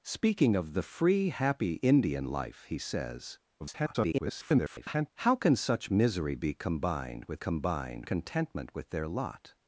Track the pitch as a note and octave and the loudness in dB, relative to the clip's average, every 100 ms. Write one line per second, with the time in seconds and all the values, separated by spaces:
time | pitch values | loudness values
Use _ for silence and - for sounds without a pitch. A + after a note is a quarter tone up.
0 | - - A3 G#3 B2+ G2 D#2+ D#2+ - - | -12 0 0 4 4 4 2 -4 -4 0
1 | E3+ G3 F#3+ C3 C3+ C#3+ F#2+ E2 B2+ C#3+ | 2 4 0 0 -2 0 -2 2 6 6
2 | F#2+ C#2 C2+ C#2 A#1+ - - D#2 - E2+ | 4 -2 -2 -4 -6 -12 -8 -8 -4 -4
3 | B1 A#1+ - - _ _ D2+ - D#3 - | -4 -8 -14 -18 _ _ -14 -6 -4 0
4 | G2 - C#2+ - - C#3+ D2+ - - D3+ | 0 0 -4 -8 2 2 2 -8 -6 -4
5 | D3+ - A#3 B3+ F3 B2+ - A#2 - G2 | -4 -2 0 4 4 4 2 -2 2 4
6 | A#2 F2+ D2 C2 D#2 C#2 - E2 F2+ D2+ | 4 2 -2 -2 -4 -2 -4 -2 -2 -4
7 | B1+ A#1 - D#2+ - E2 F2 D#2+ B1+ A#1 | -6 -10 -10 -8 -4 -2 0 -2 -6 -10
8 | - F2 - D#3+ D#3+ - B1 D#2+ - E2 | -4 -4 -2 -4 -4 -6 -8 -10 -6 -6
9 | D#2 G2+ A#2 - - _ | -4 -4 -6 -10 -20 _